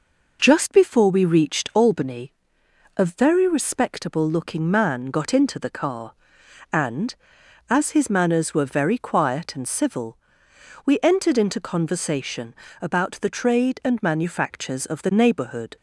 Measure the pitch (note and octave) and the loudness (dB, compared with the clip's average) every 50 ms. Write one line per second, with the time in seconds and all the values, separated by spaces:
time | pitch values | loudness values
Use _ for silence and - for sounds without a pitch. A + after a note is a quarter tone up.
0 | _ _ _ _ _ _ _ _ - B3 D4 E4+ - - - G4+ F#4 - - A#3+ | _ _ _ _ _ _ _ _ 4 4 6 4 2 4 4 4 4 6 4 2
1 | G#3+ G3 F3 F#3+ F#3 E3+ E3 D#3+ D#3 D3 - - - - _ G#3+ A#3 A#3 F3 - | 2 4 4 2 2 4 4 4 4 2 -2 -8 -8 0 _ 4 4 4 2 0
2 | C#3+ C3 B2 A#2+ B2 - _ _ _ _ _ _ _ _ _ _ _ _ _ - | -4 -6 -6 -10 -12 -14 _ _ _ _ _ _ _ _ _ _ _ _ _ -2
3 | F#3+ E3+ - - B3 D4+ E4+ F#4 F#4 F#4 E4+ C4 - - - - B3 - - - | -2 -2 0 2 2 4 4 4 2 2 2 0 -2 -4 -2 -2 -2 -2 -2 -10
4 | - E3+ - D#3+ D#3 D#3 D#3+ E3+ - - - D#3+ D#3+ E3 F#3+ A3 A3 E3+ C3 B2 | -10 -4 -2 -2 0 0 0 -2 -4 -4 -6 -4 -2 0 2 2 0 0 -2 -4
5 | B2+ C3+ - D#3 D3 - - C4+ C#4+ B3+ - C#3+ - A#2+ - - - C#3+ B2 A#2 | -6 -4 -4 -4 -2 0 2 2 2 2 -2 -8 -10 -10 -8 -6 -6 -6 -6 -8
6 | A2+ A2 _ _ _ _ _ _ _ - - - - _ - D#3+ C#3+ A#2+ A2+ C#3 | -12 -14 _ _ _ _ _ _ _ -20 -20 -20 -10 _ -2 -2 -2 -2 -4 -6
7 | G#3 B3+ - _ _ _ _ _ - - - _ _ _ A3+ C#4+ D4 - - D#4 | -6 -6 -8 _ _ _ _ _ -20 -20 -20 _ _ _ 0 0 0 2 0 0
8 | C4+ - G3+ F#3 F3+ E3+ E3+ E3 D#3 - - D#3+ C#3+ C3+ - D3 C#3+ E3 A3+ B3 | 0 2 0 2 2 2 2 0 0 0 0 -2 -2 0 -2 -2 0 0 -2 -4
9 | - - - F#3 D#3 C3 B2 D3+ E3 - - C#3+ B2 - - - D4 C4+ - - | -4 -2 0 2 2 2 -2 -4 -8 -10 -10 -10 -8 -6 -4 -2 -4 -4 -4 -6
10 | A#2 A2+ - _ _ _ _ _ _ _ _ - - - - - _ - C#4+ - | -8 -8 -12 _ _ _ _ _ _ _ _ -20 -20 -20 -20 -4 _ 0 0 4
11 | - D#4+ F#4 F#4+ - E4+ C4+ A#3+ G#3 G3 - G#3+ - - - E3+ E3 D3+ F3+ F3 | 4 2 2 4 2 2 2 2 2 0 -2 -6 -8 -4 -2 -2 -2 -2 -2 -4
12 | - - D#3 C3+ - - - - A#2+ A2+ - - - - - - - D#3+ - F3+ | -4 -4 -4 -4 -4 -8 -10 -10 -10 -12 -14 -20 -20 -20 -16 -12 -8 -2 -2 -2
13 | F3+ F#3+ - - - G3+ - - - A#3+ A#3+ A#3+ B3 C4 B3+ - - C4 B3 A3 | -2 -2 -6 -6 -6 -6 -6 -2 -2 0 2 2 0 0 -4 -4 -2 -4 -2 0
14 | - F3 D#3 D#3+ E3 F3+ - - D3+ - - _ - - C3 C3 - - D#3+ C#3+ | 0 -2 0 0 -2 -4 -2 -4 -4 -4 -6 _ -10 -8 -8 -8 -6 -8 -8 -4
15 | - F#3+ F#3+ G#3+ A#3+ A#3+ A3+ - B2+ A#2 - A#2+ A2+ A2 - _ | -4 0 2 4 4 4 2 0 -6 -8 -8 -10 -10 -12 -14 _